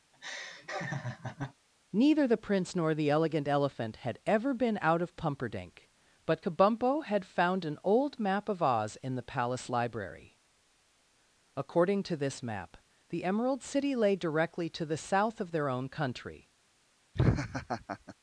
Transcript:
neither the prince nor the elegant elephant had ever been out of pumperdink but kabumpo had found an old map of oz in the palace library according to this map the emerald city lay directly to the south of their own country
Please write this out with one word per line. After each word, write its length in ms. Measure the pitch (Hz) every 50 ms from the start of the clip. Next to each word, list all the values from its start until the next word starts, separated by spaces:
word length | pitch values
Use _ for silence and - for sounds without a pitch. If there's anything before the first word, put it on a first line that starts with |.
| _ _ _ _ - - - - - - - - - - - - - 127 - 135 - 123 - - - 117 - - 139 135 - _ _ _ _ _ _ _
neither 340 | - 202 262 302 311 311 285
the 100 | 240 233
prince 380 | - - - 202 196 180 - -
nor 180 | 180 160 156
the 160 | 156 151 156 143
elegant 400 | 143 156 165 156 139 156 139 143
elephant 480 | 143 143 143 139 - - 120 110 110
had 220 | - - 123 107 - _
ever 260 | 165 196 220 220 277
been 260 | 269 226 254 226 214 -
out 180 | - 156 165 170
of 160 | 175 165 _
pumperdink 720 | - - 156 139 - 131 110 - 98 90 90 _ - - _ _ _ _ _ _ _ _
but 160 | - 160 -
kabumpo 640 | - 202 160 - 190 208 233 220 247 247 277 311 294
had 200 | - 208 202 190
found 400 | - - - 175 175 185 196 170
an 140 | 151 151 - -
old 340 | 180 208 247 285 294 - -
map 300 | 214 190 190 208 202 -
of 120 | 208 170
oz 360 | 170 139 123 113 107 110 - - -
in 100 | 131 131
the 80 | 127
palace 480 | - - - 135 120 120 127 123 - -
library 720 | 120 120 120 120 107 113 98 87 82 78 - - _ _ _ _ _ _ _ _ _ _ _ _ _ _ _ _ _ _ _ _ _ _ _ _ _
according 460 | 139 139 - - 170 175 180 202 196 185
to 120 | - 180
this 260 | 139 143 139 - -
map 340 | - 117 107 98 87 - - - _ _ _ _ _ _
the 140 | - 170 -
emerald 380 | 180 196 214 240 254 277 269
city 320 | - - - 277 277 285 269
lay 220 | 240 220 202 196
directly 520 | 180 - 165 143 160 165 170 - - 170 160
to 140 | - - 170
the 140 | 147 160 143
south 420 | - - 202 190 208 233 220 -
of 120 | 208 170
their 160 | 165 156 147 139
own 200 | 127 127 131 135
country 600 | - - 151 127 117 - - 90 78 - - _ _ _ _ _ _ _ _ _ _ _ _ _ _ - - - - - 131 - - 131 - - 120 - - - - - _ - - _